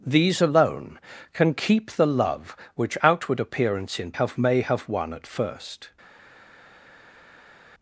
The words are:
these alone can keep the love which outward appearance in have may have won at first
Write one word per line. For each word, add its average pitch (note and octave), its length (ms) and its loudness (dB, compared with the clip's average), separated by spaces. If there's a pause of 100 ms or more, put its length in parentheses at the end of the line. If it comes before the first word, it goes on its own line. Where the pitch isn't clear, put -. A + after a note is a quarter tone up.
these D#3+ 360 2
alone C#3 580 2 (340)
can D#3+ 200 2
keep G#3+ 380 0
the D#3+ 160 2
love F2 480 -2 (200)
which A#2 260 -4
outward D3+ 380 2
appearance G#2 600 -2
in F2+ 120 -8
have - 260 -2
may B2 240 2
have - 280 -2
won E2 240 -4
at E2 120 -14
first - 680 -8 (1900)